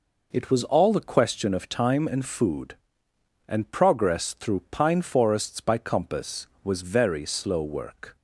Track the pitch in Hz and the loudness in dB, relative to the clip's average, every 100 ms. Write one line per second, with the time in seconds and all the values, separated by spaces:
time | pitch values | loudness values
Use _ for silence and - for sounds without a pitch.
0 | _ _ _ 123 - 131 117 147 202 196 | _ _ _ -6 0 0 4 4 4 2
1 | - - 113 - 104 92 - - 120 139 | 2 2 2 0 -2 -2 -6 -2 0 2
2 | 156 135 127 - 107 73 64 - _ _ | 0 -4 -6 0 0 0 -10 -18 _ _
3 | _ _ _ _ - 107 104 - 190 131 | _ _ _ _ -6 -4 -4 4 4 4
4 | 98 85 - - - 95 _ - 151 175 | 2 0 -4 -6 -4 -4 _ -2 0 0
5 | 175 131 113 107 - - - 113 - 104 | 0 2 2 2 -2 -4 -2 -2 0 -4
6 | 82 73 - - - _ 98 92 90 107 | -2 -8 -6 -12 -14 _ -4 -4 0 2
7 | 113 76 73 - 101 87 76 71 57 _ | 2 0 -6 -6 -2 -2 -2 -6 -10 _
8 | - _ | -20 _